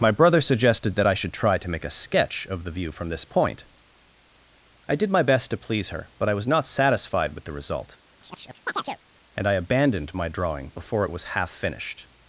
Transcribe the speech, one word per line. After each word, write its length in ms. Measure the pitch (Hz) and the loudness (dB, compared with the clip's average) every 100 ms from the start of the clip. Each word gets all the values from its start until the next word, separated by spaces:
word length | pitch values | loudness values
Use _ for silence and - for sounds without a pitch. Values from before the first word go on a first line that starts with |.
My 80 | 113 | 4
brother 320 | 107 170 165 | 6 6 6
suggested 540 | - 123 123 113 110 | 4 4 4 4 0
that 120 | 95 101 | 2 2
I 80 | |
should 200 | 95 92 | 2 -2
try 240 | - 110 92 | 0 2 2
to 120 | 90 | 0
make 140 | 82 | -4
a 60 | 73 | -2
sketch 560 | - - 180 - - - | -2 2 2 2 -2 -6
of 180 | 95 | -6
the 80 | 87 | -6
view 180 | 82 82 | -6 -6
from 200 | - 87 | -6 -6
this 160 | 82 - | -4 -2
point. 400 | 185 135 - - - _ _ _ _ _ _ _ _ _ _ - | 0 0 -4 -16 -20 _ _ _ _ _ _ _ _ _ _ -4
I 80 | 147 | 0
did 140 | 208 | 2
my 120 | 190 | 2
best 280 | 135 131 - | 4 2 2
to 80 | 113 | -4
please 320 | - 110 92 | -2 -2 -2
her, 180 | 80 78 _ | -8 -12 _
but 120 | 104 | 0
I 40 | |
was 140 | 101 117 | 0 0
not 180 | 156 - | 0 0
satisfied 720 | - 139 113 - 92 78 78 | 2 4 2 2 0 0 -4
with 80 | |
the 80 | 82 | -10
result; 460 | 71 - 76 - - _ _ - - - - - 285 - 247 _ _ _ | -8 -6 -6 -8 -20 _ _ -16 -14 -16 -10 -6 -6 -8 -10 _ _ _
and 100 | - | -2
I 100 | 101 | 0
abandoned 580 | 98 87 127 143 101 76 | 0 2 2 2 0 -6
my 160 | 92 85 | -4 -4
drawing 400 | 82 87 71 69 | -2 -2 -4 -8
before 340 | - - 110 | -14 -4 -2
it 80 | 92 | 0
was 240 | 85 - | -2 -4
half 160 | 104 90 | -4 -4
finished. 560 | - 92 - - - - - | -4 -6 -4 -12 -12 -18 -20